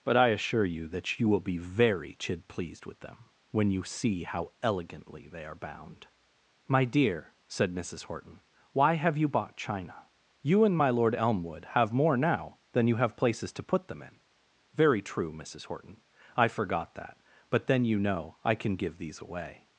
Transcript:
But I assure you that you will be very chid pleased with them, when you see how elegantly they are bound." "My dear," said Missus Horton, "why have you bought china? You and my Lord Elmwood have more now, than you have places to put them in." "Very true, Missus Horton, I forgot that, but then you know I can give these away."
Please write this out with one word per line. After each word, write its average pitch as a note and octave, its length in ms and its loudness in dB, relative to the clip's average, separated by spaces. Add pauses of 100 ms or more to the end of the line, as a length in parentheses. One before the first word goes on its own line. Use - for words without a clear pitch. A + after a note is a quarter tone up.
But A#2+ 140 2
I B2 120 8
assure G#2+ 360 2
you E2 220 -4
that F2 320 -6
you A2+ 100 4
will G2+ 140 4
be F#2 160 -4
very F2+ 580 0
chid - 340 -8
pleased - 380 -10
with - 140 -14
them, - 300 -18 (200)
when G#2+ 200 2
you F#2+ 120 0
see G2 400 -2
how F2 300 -6 (100)
elegantly D#2+ 640 -6
they D#2 180 -14
are D#2 120 -12
bound." D#2+ 500 -14 (640)
"My C3 160 4
dear," A2+ 500 0 (140)
said F#2+ 240 0
Missus - 320 -8
Horton, E2 360 -14 (320)
"why D3 220 4
have D#3 220 0
you D3+ 100 2
bought B2+ 300 -2
china? - 500 -8 (360)
You F#3+ 220 4
and F#3+ 140 2
my C#3+ 140 4
Lord A#2 240 4
Elmwood F2+ 520 -2
have A#2 260 2
more C#3 240 2
now, A#2+ 420 -2 (140)
than A#2+ 160 4
you A2+ 80 2
have A#2 180 0
places A#2 380 -2
to - 100 -12
put F#3 240 -2
them D2 160 -12
in." - 160 -20 (540)
"Very C#3+ 280 4
true, F2+ 300 -4
Missus D#2 340 -14
Horton, - 360 -12 (340)
I A#2 140 4
forgot F#2 460 -4
that, - 260 -14 (280)
but - 200 0
then B2+ 160 4
you A2 120 2
know F#2+ 460 -2
I A2+ 140 2
can G2+ 180 -2
give F2 240 -6
these D#2+ 220 -10
away." F2 580 -12